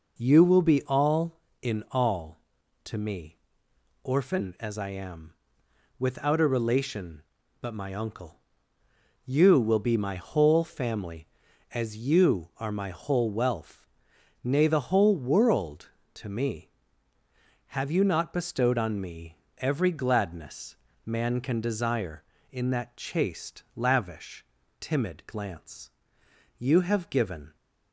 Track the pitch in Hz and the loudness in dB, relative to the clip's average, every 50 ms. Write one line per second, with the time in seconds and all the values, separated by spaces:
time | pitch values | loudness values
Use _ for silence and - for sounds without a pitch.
0 | _ _ _ - 117 127 143 160 180 175 185 185 170 160 151 143 - - 139 135 | _ _ _ -4 2 6 8 8 8 8 6 4 6 4 2 2 2 0 2 2
1 | 143 151 151 160 170 165 - _ _ _ _ _ - 123 110 107 107 _ - 131 | 4 4 2 0 0 -4 -8 _ _ _ _ _ -4 -2 -2 -2 -4 _ -2 0
2 | 127 117 98 87 80 80 80 _ _ _ _ _ _ _ _ _ _ - - 104 | 2 2 0 -2 -6 -10 -16 _ _ _ _ _ _ _ _ _ _ -8 -6 -4
3 | 104 107 101 90 78 78 _ _ _ _ _ _ _ _ _ _ _ _ _ _ | -4 -4 -4 -6 -8 -14 _ _ _ _ _ _ _ _ _ _ _ _ _ _
4 | _ 131 127 139 131 - 185 185 101 92 90 _ 117 107 101 104 98 98 98 95 | _ -2 -2 -2 -2 -2 -4 -4 -4 -6 -8 _ -8 -8 -6 -6 -6 -6 -6 -8
5 | 98 92 87 82 80 82 _ _ _ _ _ _ _ _ _ _ _ _ _ _ | -8 -10 -10 -12 -16 -18 _ _ _ _ _ _ _ _ _ _ _ _ _ _
6 | 127 131 127 - - 147 151 160 160 143 131 123 117 113 120 135 135 - - 107 | -4 -4 -4 -2 -2 0 2 2 2 2 2 0 2 2 0 0 0 -2 -8 -8
7 | 92 85 80 73 _ _ _ _ _ _ _ _ - 120 110 104 98 98 95 101 | -10 -10 -14 -16 _ _ _ _ _ _ _ _ -10 -8 -8 -8 -8 -6 -6 -6
8 | 110 110 - - 85 82 - _ _ _ _ _ _ _ _ _ _ _ _ _ | -6 -6 -8 -10 -16 -16 -18 _ _ _ _ _ _ _ _ _ _ _ _ _
9 | _ _ _ _ _ - 131 143 175 196 175 135 113 110 113 107 101 123 117 107 | _ _ _ _ _ -4 2 6 6 8 8 6 6 4 2 2 4 2 2 2
10 | 101 98 95 90 - - - 151 151 151 156 165 165 - - - 131 117 113 107 | 0 -2 -4 -6 -10 -4 0 2 4 4 4 2 0 -2 -6 -6 -4 -2 -2 -4
11 | 92 85 82 80 76 _ _ _ _ _ _ _ _ _ - 120 117 110 104 110 | -6 -6 -10 -12 -16 _ _ _ _ _ _ _ _ _ -4 -4 -4 -4 -6 -8
12 | 117 135 156 180 185 156 113 90 82 - _ - 113 107 104 104 101 95 90 - | -2 2 4 4 6 4 4 2 -2 -10 _ -8 -6 -4 -4 -4 -4 -6 -8 -10
13 | - - 143 123 120 110 101 107 123 127 110 80 - - - _ _ _ _ _ | -4 -2 0 0 0 0 0 0 0 0 -2 -4 -8 -16 -20 _ _ _ _ _
14 | _ _ _ _ _ _ _ _ - 123 131 147 156 147 156 147 123 - 180 196 | _ _ _ _ _ _ _ _ -4 0 2 4 4 4 2 0 0 2 2 4
15 | 202 214 202 151 123 123 147 196 240 247 170 107 87 78 73 - - - _ _ | 6 4 4 2 0 2 2 4 4 4 4 2 0 -4 -8 -14 -20 -20 _ _
16 | _ _ _ - - 104 98 113 139 139 90 78 - _ _ _ _ _ _ _ | _ _ _ -12 -10 -6 -4 -2 -2 -4 -4 -6 -12 _ _ _ _ _ _ _
17 | _ _ _ _ _ _ _ _ _ _ _ _ _ _ - 139 139 139 156 185 | _ _ _ _ _ _ _ _ _ _ _ _ _ _ -6 -6 -4 0 0 2
18 | 202 196 170 160 170 - - 175 - - - - 123 120 123 117 110 110 107 101 | 2 4 2 0 -2 -2 -4 -6 -6 -4 0 2 2 4 4 2 0 -2 -2 -4
19 | 95 90 85 82 82 82 - _ _ _ _ _ 131 135 143 143 180 185 170 135 | -4 -6 -8 -10 -12 -14 -16 _ _ _ _ _ -2 -2 0 2 0 0 0 0
20 | 127 123 127 113 101 85 85 82 76 - - - - - - _ _ _ _ _ | 0 2 4 2 2 0 -6 -12 -12 -12 -14 -14 -14 -16 -18 _ _ _ _ _
21 | _ 113 113 117 117 120 120 123 123 - 120 113 110 117 113 107 120 117 120 117 | _ -4 -4 -2 0 -2 -2 -2 -2 -4 -4 -2 -2 -4 -2 -2 -2 -2 -2 -2
22 | 98 80 78 - _ _ _ _ _ _ - 127 123 127 127 120 120 - _ - | -4 -6 -8 -14 _ _ _ _ _ _ -8 -4 -2 -2 -2 -2 -4 -8 _ -14
23 | - - - 170 139 95 82 - - - _ - _ _ _ 117 117 123 135 127 | -14 -6 -2 -2 -2 -2 -4 -8 -14 -14 _ -18 _ _ _ -2 0 2 2 2
24 | 98 90 80 - - - - - _ _ _ _ _ _ _ _ - - 160 143 | 0 -4 -12 -14 -16 -18 -18 -20 _ _ _ _ _ _ _ _ -6 -2 -2 -2
25 | 113 92 78 - _ - - 107 101 98 87 85 _ - - - - - _ _ | -2 -2 -6 -12 _ -10 -8 -6 -6 -6 -8 -12 _ -18 -16 -16 -18 -20 _ _
26 | _ _ _ _ _ _ _ _ _ _ _ _ 120 127 151 185 175 175 208 196 | _ _ _ _ _ _ _ _ _ _ _ _ 0 2 4 4 4 2 -2 -2
27 | 170 _ - 131 113 92 87 78 73 78 _ _ _ _ _ _ _ _ | -2 _ 0 0 0 0 -4 -10 -12 -16 _ _ _ _ _ _ _ _